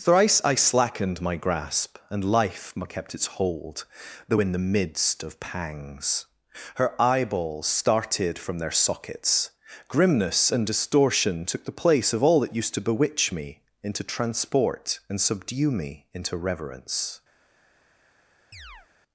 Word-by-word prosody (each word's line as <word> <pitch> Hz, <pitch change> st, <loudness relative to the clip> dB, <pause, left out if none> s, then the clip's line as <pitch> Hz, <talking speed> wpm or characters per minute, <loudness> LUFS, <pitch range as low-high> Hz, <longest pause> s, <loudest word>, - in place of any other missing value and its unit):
Thrice 190 Hz, +4 st, +6 dB
I 140 Hz, -2 st, +3 dB
slackened 115 Hz, -8 st, +3 dB
my 90 Hz, 0 st, -2 dB
grasp, 80 Hz, -3 st, -2 dB
and 100 Hz, -1 st, -3 dB
life 110 Hz, -5 st, 0 dB, 0.2 s
kept -, -, -10 dB
its -, -, -3 dB
hold, 90 Hz, -6 st, -4 dB, 0.4 s
though 110 Hz, -2 st, +3 dB
in 95 Hz, -3 st, +1 dB
the 90 Hz, +1 st, -2 dB
midst 95 Hz, -5 st, 0 dB
of -, -, -14 dB
pangs. 75 Hz, -5 st, -4 dB, 0.5 s
Her -, -, 0 dB
eyeballs 90 Hz, -12 st, 0 dB
started 110 Hz, -6 st, +1 dB
from 90 Hz, -3 st, -7 dB
their 80 Hz, -2 st, -5 dB
sockets. -, -, +2 dB, 0.4 s
Grimness 170 Hz, +2 st, +4 dB
and 115 Hz, -4 st, +1 dB
distortion 110 Hz, -, +2 dB
took -, -, -4 dB
the -, -, -11 dB
place 145 Hz, -, +4 dB
of 115 Hz, -, -1 dB
all 160 Hz, +1 st, +7 dB
that 115 Hz, -, -3 dB
used 115 Hz, -1 st, -2 dB
to -, -, -2 dB
bewitch 140 Hz, +4 st, +1 dB
me 75 Hz, -4 st, -9 dB, 0.2 s
into 105 Hz, 0 st, -5 dB
transport 115 Hz, -1 st, -1 dB
and 100 Hz, 0 st, -5 dB
subdue 115 Hz, +9 st, 0 dB
me 75 Hz, -, -7 dB
into 90 Hz, 0 st, -5 dB
reverence. 80 Hz, -8 st, -5 dB
100 Hz, 130 wpm, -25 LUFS, 85-120 Hz, 0.5 s, all